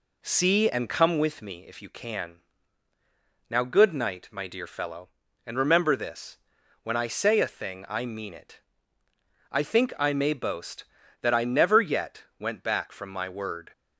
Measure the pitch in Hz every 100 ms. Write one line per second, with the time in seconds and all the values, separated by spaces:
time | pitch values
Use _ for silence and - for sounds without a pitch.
0 | _ _ - - 180 202 214 123 117 -
1 | 170 160 156 - 104 87 92 - 101 -
2 | 117 107 85 85 _ _ _ _ _ _
3 | _ _ _ _ _ 117 127 175 208 156
4 | 113 92 - 101 95 92 87 - 87 85
5 | - _ _ _ - 120 139 170 156 131
6 | 92 78 - - _ _ _ _ - 117
7 | 120 - 202 220 135 - 101 92 90 110
8 | 123 110 107 82 - - _ _ _ _
9 | _ _ _ _ _ 143 151 226 254 -
10 | 147 143 143 135 107 87 - - - _
11 | - _ 120 120 120 127 180 214 190 113
12 | 85 - - _ 113 107 113 104 82 -
13 | 98 95 92 95 95 85 82 _ _